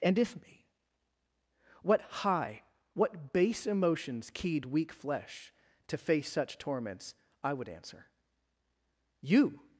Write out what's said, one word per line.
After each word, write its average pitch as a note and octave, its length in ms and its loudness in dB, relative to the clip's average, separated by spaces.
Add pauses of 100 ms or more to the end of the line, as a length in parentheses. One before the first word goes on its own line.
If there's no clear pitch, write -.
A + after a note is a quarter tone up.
And F#3 160 4
if A#3 240 2
me - 260 -20 (1120)
What F3 200 4
high, D3 640 -2 (320)
what D#3 380 -2
base F#3+ 340 2
emotions E3+ 640 0
keyed D#3 360 -2
weak D3+ 260 0
flesh - 600 -8 (360)
To - 80 -4
face D#3 340 0
such - 280 -4
torments, A#2 560 -6 (280)
I C#3+ 120 0
would B2+ 140 -6
answer: - 420 -16 (1120)
"You! G3+ 440 4 (140)